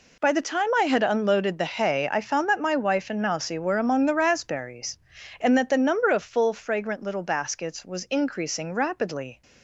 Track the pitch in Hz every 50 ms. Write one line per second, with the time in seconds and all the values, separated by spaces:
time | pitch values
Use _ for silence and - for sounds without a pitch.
0 | _ _ - _ - 285 294 311 302 - 311 349 403 427 494 480 403 294 262 240
1 | 214 190 208 220 214 202 202 196 190 196 180 165 175 156 - - 226 180 143 139
2 | 143 - - 214 214 - 285 285 320 392 415 - 294 311 311 285 214 196 190 190
3 | - - 214 208 214 208 175 160 - - 170 160 165 185 196 214 226 240 254 262
4 | 269 294 302 311 320 330 339 - - - 160 135 123 123 123 120 - - - _
5 | _ _ - - - - - - - 247 254 262 262 262 277 262 254 277 339 440
6 | 494 415 294 202 - - - 240 226 226 220 - - - 220 214 208 214 208 -
7 | - 202 196 196 180 185 165 147 147 - - - 175 165 160 - - 190 185 185
8 | 185 _ 269 285 294 269 - 196 165 151 - - 160 165 180 220 269 320 370 _
9 | 226 175 160 139 135 127 120 _ _ - - _